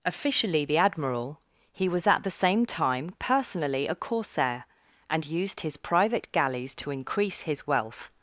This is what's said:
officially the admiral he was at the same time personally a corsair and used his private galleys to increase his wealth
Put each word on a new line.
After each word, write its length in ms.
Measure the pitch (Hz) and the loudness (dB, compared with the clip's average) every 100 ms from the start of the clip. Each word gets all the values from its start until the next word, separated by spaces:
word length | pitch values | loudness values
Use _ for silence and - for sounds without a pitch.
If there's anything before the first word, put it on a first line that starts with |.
officially 600 | 175 - 285 - 208 160 | -4 -2 0 0 2 0
the 140 | 147 151 | 2 4
admiral 600 | 190 - 139 120 123 151 _ _ _ | 4 2 -2 -2 -4 -10 _ _ _
he 160 | - 185 | -2 0
was 180 | 175 202 | 4 4
at 180 | - | 4
the 80 | 196 | 2
same 340 | - 208 208 233 | 2 4 4 0
time 480 | - 143 127 165 - | 2 0 0 -4 -8
personally 680 | - 269 254 - 147 135 139 | 0 0 2 -2 -2 -2 -2
a 80 | |
corsair 720 | - - 226 214 - 127 123 - _ _ _ - | -4 -4 -4 -2 0 0 -2 -10 _ _ _ -4
and 160 | 160 147 | -2 -2
used 340 | 165 196 - | -2 -2 -4
his 160 | 160 - | -6 -8
private 540 | - 175 214 233 - | 0 2 4 0 -2
galleys 420 | 165 135 127 131 - | 0 0 -2 -6 -8
to 140 | - | -6
increase 520 | 139 131 - 202 - | -6 -4 0 0 -2
his 240 | - 143 - | -4 -4 0
wealth 420 | 131 110 - - _ | 0 0 -10 -18 _